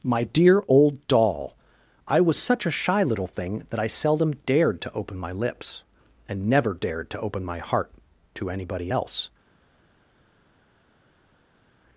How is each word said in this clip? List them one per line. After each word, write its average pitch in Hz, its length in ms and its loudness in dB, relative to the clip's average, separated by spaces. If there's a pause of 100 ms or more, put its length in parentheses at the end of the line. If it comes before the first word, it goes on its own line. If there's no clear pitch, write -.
My 120 200 0
dear 180 440 4
old 143 400 4
doll! 98 480 2 (520)
I 156 140 2
was 165 200 4
such - 240 2
a 170 60 0
shy 196 320 0
little 104 240 0
thing 95 420 -8
that 110 100 -4
I 107 60 -2
seldom 151 460 2 (160)
dared 131 340 2
to - 120 -10
open 101 260 -8
my 87 120 -6
lips, - 520 -6 (440)
and 98 200 -4
never 127 260 2
dared 82 380 -6
to - 80 -8
open 101 260 -6
my 87 140 -8
heart, - 340 -2 (440)
to 98 120 -6
anybody 90 460 -6
else. - 400 -4 (2750)